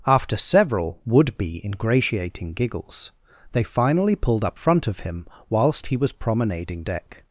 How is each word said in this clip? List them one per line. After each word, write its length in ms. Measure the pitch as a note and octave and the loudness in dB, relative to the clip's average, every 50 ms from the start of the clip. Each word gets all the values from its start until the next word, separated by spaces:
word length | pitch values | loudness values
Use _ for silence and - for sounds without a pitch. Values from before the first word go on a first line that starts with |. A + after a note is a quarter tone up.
| - | 4
After 300 | C3+ C3+ C3+ - - A2 | 4 2 2 2 0 -2
several 640 | - - - - G3 G#3+ D3 A#2 F#2+ E2+ E2 D#2+ - _ | -2 0 4 4 4 4 4 0 -2 -2 -4 -6 -8 _
would 320 | A2+ A2+ C3+ D#3+ C3 - | 4 4 4 4 4 0
be 260 | - G2+ E2 E2 E2+ - | -4 -6 -6 -6 -8 -8
ingratiating 880 | G2+ G2+ - - A2+ B2 C3 - - A#2 G2+ F2+ F2 - - F2 E2 E2 | -8 -8 -4 0 2 2 2 2 0 -2 -4 -4 -6 -8 -8 -10 -8 -4
giggles, 580 | - B2 A#2 - F2 - - - - - - _ _ _ _ - - - - | -4 -4 -4 -4 -8 -10 -10 -12 -12 -12 -12 _ _ _ _ -20 -20 -20 -4
they 100 | - B2 | -2 -2
finally 540 | G#2+ - - B2 A#2+ C3+ D3+ F3 F#3+ G#3 G#3 | -2 0 0 2 2 4 4 2 2 2 0
pulled 280 | - - A#2+ A#2 A2 G#2+ | 2 2 2 2 2 0
up 160 | F2+ - | -2 -4
front 320 | - - D#3+ F3 E3+ - A#2 | -2 0 2 2 2 2 -2
of 120 | F#2+ - | -6 -4
him 280 | - F#2 E2+ E2+ E2+ - - - - _ | -8 -8 -8 -8 -12 -14 -20 -20 -6 _
whilst 400 | A2+ A2 A#2+ D3+ - - - - | 0 2 2 2 2 0 -2 -2
he 80 | C3+ | -2
was 160 | A#2+ C#3+ C3+ | 0 0 -2
promenading 720 | - _ - A#2 A2 A#2 A#2+ G#2+ F2+ E2+ E2+ E2 F2 E2+ | -4 _ -4 -2 0 0 0 -2 -2 -4 -6 -8 -8 -8
deck. 380 | E2 G2 F2+ D#2+ - _ - - _ _ | -6 -6 -6 -8 -8 _ -20 -20 _ _